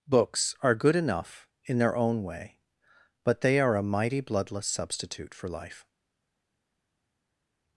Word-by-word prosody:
Books - - +3
are 125 -3 +6
good 145 +8 +4
enough 170 -6 -2 0.2
in 125 - -1
their 120 -1 +3
own 115 -2 +1
way, 90 -3 -11 0.6
but 120 -1 +1
they 135 +1 +5
are 125 -6 +4
a 100 - 0
mighty 110 +7 -1
bloodless 100 -3 -4
substitute - - -4
for - - -11
life. - - -11
115 Hz, 130 wpm, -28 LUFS, 100-130 Hz, 0.6 s, are